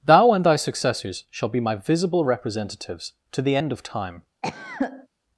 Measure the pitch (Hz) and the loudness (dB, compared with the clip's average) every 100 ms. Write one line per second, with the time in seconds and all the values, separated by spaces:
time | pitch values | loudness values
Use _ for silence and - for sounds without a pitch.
0 | - 175 240 196 175 147 - - 131 113 | 8 8 8 6 4 2 -2 -2 -4 -2
1 | 101 90 _ - 113 123 113 107 - 165 | -8 -10 _ -6 -4 -2 -2 -4 -2 0
2 | 180 175 139 120 120 107 101 - - 85 | 0 0 0 0 -2 -6 -8 -10 -12 -12
3 | - _ _ - 135 139 151 123 - 113 | -14 _ _ -2 0 0 -2 -6 -6 -6
4 | 92 87 _ _ - - 1077 1017 262 - | -6 -10 _ _ -10 -10 -16 -6 -6 -6
5 | - _ _ | -20 _ _